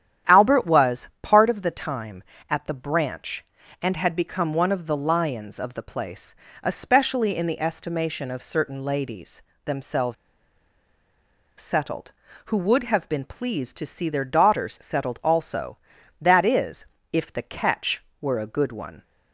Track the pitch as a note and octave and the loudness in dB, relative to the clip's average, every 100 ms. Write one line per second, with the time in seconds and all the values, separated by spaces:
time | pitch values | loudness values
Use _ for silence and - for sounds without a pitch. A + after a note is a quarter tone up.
0 | _ _ - F#3 G#3+ C#4 E3+ D#3 B2+ B2 | _ _ 8 8 8 4 6 4 4 0
1 | - _ - G#3 A3 G#3 F3+ - - B2+ | -8 _ 6 6 6 2 -4 -4 -6 -6
2 | A2 F#2 - - _ D3 - C#3 C#3 E3 | -8 -14 -18 -20 _ -4 -4 -8 -2 0
3 | C#3+ E2 - - _ _ - - F3+ F3+ | 0 -4 -10 -12 _ _ -20 -6 -4 0
4 | F3+ E3+ E3+ - D#3+ D#3 F3+ G3 D#3+ D3 | -2 -2 -4 -2 -2 0 0 -2 -2 -2
5 | D3 E3+ E3 A#2 G#2 - B2 A#2+ - C3 | 0 0 0 -4 -6 -6 -6 -8 -8 -8
6 | G2 F2+ - - - - - - - B3+ | -6 -6 -8 -10 -20 -6 -2 -2 4 2
7 | C4+ B3+ A3 F#3 E3+ - D#3+ - - E3 | 4 0 0 0 -2 -2 -2 -2 -6 -4
8 | E3 - C3 B2+ - D#3+ D3 C3+ C3+ C#3+ | -4 -4 -8 -8 -4 -2 -2 -4 -4 -2
9 | C3 G#2 - - _ _ - C#3 - C#3+ | -4 -6 -6 -8 _ _ -6 -6 -2 -2
10 | B2 - _ _ _ _ _ _ _ _ | -2 -4 _ _ _ _ _ _ _ _
11 | _ _ _ _ _ - - D#3+ C#3+ - | _ _ _ _ _ -8 -2 -2 -2 -10
12 | - _ _ - - G#3+ F3+ B3+ B3 G3 | -12 _ _ -20 -4 -2 2 2 2 -2
13 | - C#3+ C3+ - B3 F#3+ B2 - D3 - | -2 -6 -6 -8 -4 -4 -4 -6 -6 -4
14 | E3+ D3 C3 D#3+ G3 F3+ F#2 - - D3 | -4 -2 0 4 6 4 -4 -6 -4 -2
15 | C3 A#2+ D#3+ E3 - - B1+ - _ - | -4 -4 0 0 0 -6 -6 -14 _ -20
16 | _ _ E3 F3+ F#3 C4+ F2 - - _ | _ _ 4 6 4 0 0 -6 -8 _
17 | _ E3 - - - - G3+ - - - | _ -4 -4 -10 -10 -2 -2 0 -4 -6
18 | _ _ C#3+ A#2+ G#2+ C#3+ C3+ A2 D#2+ D#2+ | _ _ -4 -2 -4 -2 -2 -4 -12 -16
19 | _ _ _ | _ _ _